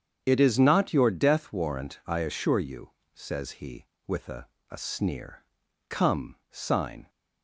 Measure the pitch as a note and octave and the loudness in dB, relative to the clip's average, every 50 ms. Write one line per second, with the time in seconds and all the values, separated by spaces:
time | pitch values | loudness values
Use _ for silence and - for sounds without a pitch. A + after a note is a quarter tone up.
0 | _ _ _ _ _ B2+ C3 A#2 C#3+ C3 G#2+ A#2+ C3 C#3+ D#3+ F#3+ G3 - - C#3+ | _ _ _ _ _ 2 4 6 4 4 6 6 6 6 6 4 2 2 2 4
1 | B2+ A#2 F#2+ D#2+ C#3 C#3 D3+ D#3 - - - F#2+ E2 D2+ C#2 C2+ C#2 C#2 - - | 4 4 2 4 4 4 4 2 0 -6 -4 -2 -2 -2 -2 -4 -6 -8 -10 -14
2 | _ - E2+ E2+ E2 D2+ - - - F3 C3+ G#2 D#2+ C2+ C2 B1 G#2 - _ _ | _ -4 -2 -2 -2 -2 -4 -2 0 0 0 0 0 -4 -8 -12 -14 -18 _ _
3 | _ _ _ - - - D#2+ C#2+ C#2 C#2 - - - C2+ B1 A1+ _ _ _ _ | _ _ _ -18 -8 -6 -6 -6 -6 -8 -10 -12 -12 -12 -12 -14 _ _ _ _
4 | _ - F#2+ - - - - A#1+ - _ _ _ _ _ - - - - - - | _ -6 -6 -4 -4 -8 -10 -10 -12 _ _ _ _ _ -14 -12 -10 -10 -4 -2
5 | G2+ F#2 D2 A#1+ A1 - - - _ _ _ _ _ _ _ _ _ _ - - | -2 -2 -2 -4 -10 -14 -16 -18 _ _ _ _ _ _ _ _ _ _ -2 0
6 | F#3 D3 G2 D2 B1 A#1 - _ _ _ - - - - C3+ G2 D2+ A#1+ A1+ A1 | 2 2 2 0 -4 -8 -14 _ _ _ -16 -14 -2 0 0 0 0 -4 -8 -14
7 | - _ _ _ _ _ _ _ | -18 _ _ _ _ _ _ _